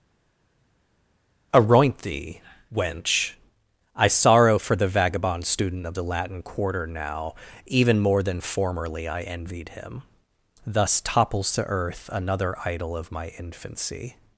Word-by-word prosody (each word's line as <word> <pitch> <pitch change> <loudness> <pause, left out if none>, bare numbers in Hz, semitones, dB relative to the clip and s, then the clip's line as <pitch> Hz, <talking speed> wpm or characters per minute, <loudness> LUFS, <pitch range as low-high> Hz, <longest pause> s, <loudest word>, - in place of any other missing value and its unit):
Aroint 120 +3 +7
thee, - - -9 0.3
wench! - - 0 0.6
I - - +4
sorrow 115 -1 +7
for - - -1
the 100 - +1
vagabond 90 -2 0
student 90 -3 -1
of 85 +2 -9
the 90 - -4
Latin 90 +1 -5
Quarter 95 -4 -4
now, 80 0 -7 0.3
even 120 -4 +4
more 100 -1 +2
than 90 -2 -4
formerly 85 -4 -4
I 85 - -6
envied 85 -1 -10
him. - - -14 0.6
Thus - - +2
topples 100 -1 +1
to - - -1
earth 90 -4 -5
another 95 0 -3
idol 85 -1 -5
of 85 0 -9
my 80 +1 -9
infancy. 85 +7 -9
90 Hz, 125 wpm, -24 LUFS, 85-100 Hz, 0.6 s, Aroint